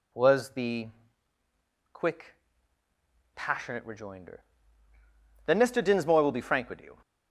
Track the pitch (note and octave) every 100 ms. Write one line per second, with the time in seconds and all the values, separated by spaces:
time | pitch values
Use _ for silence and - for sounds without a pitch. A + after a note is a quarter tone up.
0 | _ A2+ B2+ C3+ A#2 - A#2+ A#2 A2+ -
1 | _ _ _ _ _ _ _ _ _ -
2 | E3+ - - _ _ _ _ _ _ _
3 | _ _ _ - - C#3+ - A#2+ A2+ G#2
4 | G#2 F#2+ F2 - _ _ _ _ _ _
5 | _ _ _ _ - F3+ A#3+ B3 F3+ G3
6 | D3+ D#3+ D3 B2 - C#3 A#2 F2+ C#2+ -
7 | _ _ _